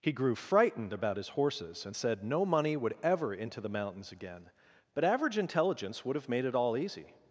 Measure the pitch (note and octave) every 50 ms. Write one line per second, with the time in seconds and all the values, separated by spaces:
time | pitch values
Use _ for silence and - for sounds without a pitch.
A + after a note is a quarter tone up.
0 | - D#3+ C#3+ B2+ C3 C3 A2+ - - - F#3+ G3+ A#3 G#3+ - - A2+ F#2+ G#2 F#2+
1 | A2 G#2+ G2 G2+ F#2+ - - C#3 C#3 D3 C#3 - F2+ E2 E2+ - - G2 G#2 -
2 | - A#2+ A2+ G2 G2+ A2 C#3+ E3 G3+ F#3+ E3+ D#3 D3+ D#3 D3+ D3 A#2+ A2 - -
3 | - E3 F#3 E3+ D#3 A2 G2 F#2 A2 A2 - A#2 G2+ G#2 G#2 G#2 G#2 G2+ F2 G2
4 | F#2+ - F#2 F2 G2+ F2+ F2 F2 E2+ F2 _ _ _ - - _ _ _ _ C#3+
5 | D#3 F3+ A3 C4 D#4 C#4+ G#3 G#3+ G3 D#3+ - E3+ D#3+ F#3+ E3 - G2+ F#2+ A2+ -
6 | - B2 C#3 D3 B2+ - A#2+ B2 C3 C3 B2 B2 A#2+ A#2+ A2+ B2+ E3+ G3+ - F2
7 | D2 - - - _ _